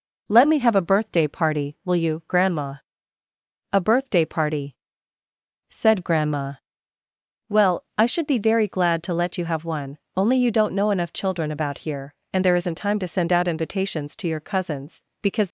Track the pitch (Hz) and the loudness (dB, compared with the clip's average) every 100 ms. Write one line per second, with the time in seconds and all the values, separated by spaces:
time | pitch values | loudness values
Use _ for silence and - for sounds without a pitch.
0 | _ _ _ 214 302 302 233 202 170 196 | _ _ _ 4 6 4 2 2 2 0
1 | 226 175 151 - 160 151 143 - 185 175 | 2 0 0 0 0 0 -4 -6 -2 0
2 | 165 160 _ 180 190 160 143 139 _ _ | 0 -2 _ 0 0 0 -6 -10 _ _
3 | _ _ _ _ _ _ _ 196 180 240 | _ _ _ _ _ _ _ 0 4 2
4 | - 180 160 - 151 151 143 _ _ _ | 2 0 2 0 -2 -2 -6 _ _ _
5 | _ _ _ _ _ _ _ - 220 208 | _ _ _ _ _ _ _ 0 2 2
6 | - 160 151 147 139 143 _ _ _ _ | 0 0 0 -2 -6 -10 _ _ _ _
7 | _ _ _ _ _ 208 196 180 _ - | _ _ _ _ _ 2 4 2 _ 0
8 | 233 - 302 254 220 226 208 190 175 165 | 0 0 0 0 2 2 0 0 0 0
9 | - 170 175 - 170 160 165 156 139 147 | -2 -2 -2 -2 -4 -4 -4 -6 -6 -12
10 | _ - 208 254 247 220 214 196 208 190 | _ -2 2 2 2 2 0 0 0 0
11 | 170 - 190 175 151 147 147 143 160 143 | -2 -4 -4 -2 -4 -2 -4 -4 -6 -6
12 | 139 _ _ 185 185 175 175 160 202 208 | -8 _ _ 0 2 2 0 -4 -4 -2
13 | 202 - 170 175 175 156 160 202 196 160 | -2 -2 0 0 0 -2 -4 -2 -2 -4
14 | 143 - 170 156 - 190 180 139 175 - | -6 -6 -4 -4 -4 -4 -2 -6 -8 -14
15 | _ _ 202 - 202 | _ _ -4 0 -2